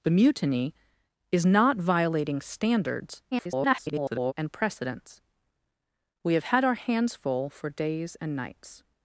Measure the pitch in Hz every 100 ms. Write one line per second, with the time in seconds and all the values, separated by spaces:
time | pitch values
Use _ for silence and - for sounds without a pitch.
0 | 160 175 262 - 143 123 131 _ _ _
1 | _ _ _ 180 175 202 247 233 175 185
2 | 170 160 147 143 - - 220 233 139 123
3 | - - _ 247 - 254 277 262 - 294
4 | 277 226 127 135 156 - 214 - 127 120
5 | - - _ _ _ _ _ _ _ _
6 | _ _ 175 165 - 254 262 240 - 226
7 | 233 - 139 127 143 - 151 143 156 160
8 | 165 - 160 139 123 - - - _ _